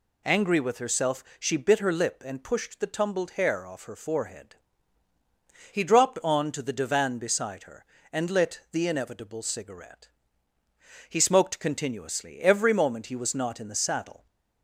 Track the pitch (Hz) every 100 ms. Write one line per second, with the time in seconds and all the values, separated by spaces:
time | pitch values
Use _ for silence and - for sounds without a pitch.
0 | _ _ 135 190 185 170 123 120 120 -
1 | 131 131 - - - 156 131 214 196 165
2 | 165 - 131 135 - 240 - - 202 -
3 | 208 185 180 - 175 98 92 92 - 104
4 | - 156 98 82 69 - _ _ _ _
5 | _ _ _ _ _ - - 202 170 226
6 | 254 - 165 151 151 143 127 123 127 139
7 | 139 120 117 - 117 92 - - _ _
8 | _ 156 175 190 165 - _ 165 170 151
9 | 117 123 107 113 - - 101 90 - -
10 | - _ _ _ _ _ _ _ - -
11 | - 165 - 190 185 - 160 147 143 110
12 | 78 - 85 69 175 202 226 208 147 117
13 | 110 127 120 135 123 113 107 104 - 139
14 | 98 - _ _ _ _